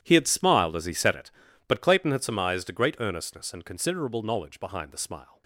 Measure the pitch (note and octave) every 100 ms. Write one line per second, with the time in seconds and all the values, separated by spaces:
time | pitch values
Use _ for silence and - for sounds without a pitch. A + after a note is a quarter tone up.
0 | - E3+ - - F#3 C#3 E2+ E2 E2+ D#2+
1 | G#2+ - - _ _ _ _ - - F#3
2 | D#3+ C3+ - G#2+ F2+ F#2 F2+ F2+ C3 -
3 | A2 E2+ - - - F2+ - F2+ E3 F3+
4 | C#3 A#2 G#2+ A2+ D2+ - F#2 F2 D2 -
5 | - D2+ - _